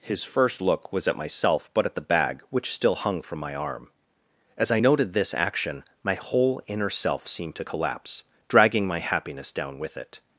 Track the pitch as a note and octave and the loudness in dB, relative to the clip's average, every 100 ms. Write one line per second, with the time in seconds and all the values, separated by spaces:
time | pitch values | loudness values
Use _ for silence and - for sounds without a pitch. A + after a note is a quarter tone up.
0 | - G2+ - B2+ B2+ - F#2+ - - F#2+ | -2 -4 -2 2 2 2 2 2 0 0
1 | F2 C#2 D#2 - G2+ D#2 - - F#2 - | 0 -2 -4 2 2 2 0 0 0 -4
2 | D2 E2+ C#2 C2+ _ B2+ - - A#2 F2+ | 0 2 2 -4 _ -4 -4 0 2 2
3 | G#2+ F2+ - D#2+ D2 C#2+ D2 B1 B1 _ | -2 -2 -6 -8 -6 -6 -6 -8 -14 _
4 | _ _ _ _ _ - A2+ A2 B2 C#3+ | _ _ _ _ _ -2 2 4 4 4
5 | G#2+ G2 F#2+ C2 F#2 - - C#2+ - _ | 2 2 0 0 -2 -2 -6 -8 -14 _
6 | G2 F#2+ - B2+ C3 C3 - G#2+ G2+ - | -4 -4 0 2 2 0 -6 -4 -2 -2
7 | F2+ C#2 - - E2 - D2+ D#2+ D#2 B1 | -2 -2 -4 -6 -6 -8 -6 -2 -2 -4
8 | - - - _ _ A#2 G#2+ A2 F#2+ E2+ | -10 -12 -12 _ _ 6 6 4 -2 -4
9 | - E2+ F2 C#2 C#2 - C#2+ C#2 D2+ C2 | -2 -4 -4 -10 -8 -6 -6 -6 -8 -8
10 | B1+ - _ | -14 -16 _